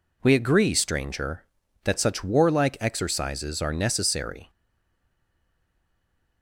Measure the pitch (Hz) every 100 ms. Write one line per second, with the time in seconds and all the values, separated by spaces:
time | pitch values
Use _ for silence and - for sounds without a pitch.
0 | _ _ 127 135 117 180 185 85 - 76
1 | 69 67 69 78 _ _ _ _ - 95
2 | 113 - 95 123 165 151 139 - 113 -
3 | 90 - 69 69 76 78 78 78 107 -
4 | 98 76 58 - - _ _ _ _ _
5 | _ _ _ _ _ _ _ _ _ _
6 | _ _ _ _